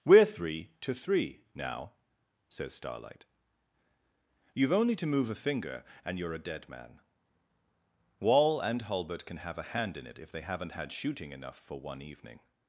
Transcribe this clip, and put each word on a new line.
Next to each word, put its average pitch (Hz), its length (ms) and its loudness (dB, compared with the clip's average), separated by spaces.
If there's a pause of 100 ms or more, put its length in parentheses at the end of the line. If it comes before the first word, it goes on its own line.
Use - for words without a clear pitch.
'We're 202 220 12
three 82 460 -4 (100)
to 127 140 -2
three, - 460 -2 (120)
now,' 65 380 -6 (560)
says - 260 -8
Starlight; 58 520 -10 (1300)
'you've 131 180 4
only 226 240 4
to 170 100 -4
move 139 240 2
a 107 60 -4
finger 85 480 -4 (220)
and 90 120 -4
you're 85 160 -4
a 80 140 -8
dead 78 220 -8
man. 62 300 -16 (1160)
Wall 143 440 4
and 117 200 -2
Hulbert 90 440 -4
can 85 120 -10
have 82 200 -8
a - 160 -10
hand 104 240 -4
in 65 80 -12
it 58 120 -16
if 78 140 -16
they 80 100 -8
haven't 87 300 -6
had 78 200 -8
shooting 87 400 -8
enough 65 260 -14
for 71 220 -12
one 69 200 -10
evening. 69 400 -16 (280)